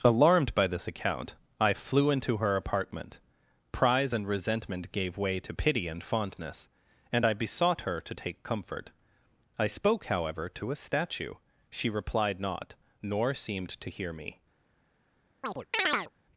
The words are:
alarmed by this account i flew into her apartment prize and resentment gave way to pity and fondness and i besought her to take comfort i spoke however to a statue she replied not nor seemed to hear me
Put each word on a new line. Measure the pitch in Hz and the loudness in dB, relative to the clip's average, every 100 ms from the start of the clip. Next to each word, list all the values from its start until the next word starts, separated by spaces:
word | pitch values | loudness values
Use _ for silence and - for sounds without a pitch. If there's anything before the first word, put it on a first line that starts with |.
alarmed | 123 113 156 180 139 | 6 8 8 8 4
by | - | 2
this | 95 87 - | 2 0 -4
account | - 101 69 65 - _ _ | -4 -2 -2 -6 -12 _ _
i | 107 | 2
flew | 101 - 135 143 | 2 2 2 4
into | 139 - 110 | 2 0 0
her | 107 | 2
apartment | 98 - 101 95 82 85 - _ _ _ _ _ | 2 0 -2 -2 -8 -10 -16 _ _ _ _ _
prize | - 123 127 139 | 2 4 4 2
and | 113 101 | 0 0
resentment | 101 101 110 - 92 90 | 0 0 -2 -2 -6 -4
gave | 101 92 95 | -2 -2 0
way | 98 95 | 0 0
to | - | -4
pity | 85 156 127 85 | 0 2 2 -2
and | 82 | -6
fondness | - 113 101 - 80 - - _ _ _ _ | -2 0 0 -4 -10 -10 -16 _ _ _ _
and | 120 | 2
i | 113 | 2
besought | 104 113 - 175 170 | 2 -2 2 2 2
her | - 85 | -2 -4
to | - | -6
take | - 90 - | -8 -8 -8
comfort | - 110 - 82 - _ _ _ _ _ _ - | -6 -6 -4 -8 -10 _ _ _ _ _ _ -2
i | 107 | -2
spoke | - 202 226 | 2 2 2
however | - 98 80 78 87 | 0 -2 0 -4 -8
to | - 107 | -6 -6
a | 147 | -6
statue | - 143 170 - 71 - _ _ _ | -2 -2 -2 -6 -8 -10 _ _ _
she | - 117 | -4 -2
replied | 104 - 113 104 95 | -2 -2 0 0 0
not | 98 87 - - _ _ | -4 -4 -10 -16 _ _
nor | 101 104 120 | -4 0 0
seemed | 139 - 95 92 - | -2 -6 -6 -6 -8
to | 95 | -10
hear | - 90 | -6 -8
me | 80 73 - _ _ _ _ _ _ _ _ _ _ 247 156 - 440 381 254 165 _ _ | -6 -12 -16 _ _ _ _ _ _ _ _ _ _ -8 -8 -4 0 2 0 -2 _ _